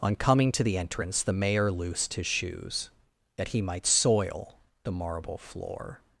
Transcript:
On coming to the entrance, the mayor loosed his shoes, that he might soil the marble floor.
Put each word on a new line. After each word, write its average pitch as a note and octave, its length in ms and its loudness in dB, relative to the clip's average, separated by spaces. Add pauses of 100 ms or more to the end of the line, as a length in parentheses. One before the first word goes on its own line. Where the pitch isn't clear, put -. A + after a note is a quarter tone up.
On G2+ 140 2
coming C3 380 4
to C#3 100 0
the G2 140 2
entrance, F2+ 440 -2
the G2+ 120 0
mayor G2+ 380 2
loosed F2 440 -2
his F2+ 100 -2
shoes, - 640 -4 (480)
that G2 120 -4
he A2+ 120 0
might F2+ 240 -4
soil - 680 2 (280)
the G#2 80 -4
marble E2+ 460 -4
floor. - 640 -10 (200)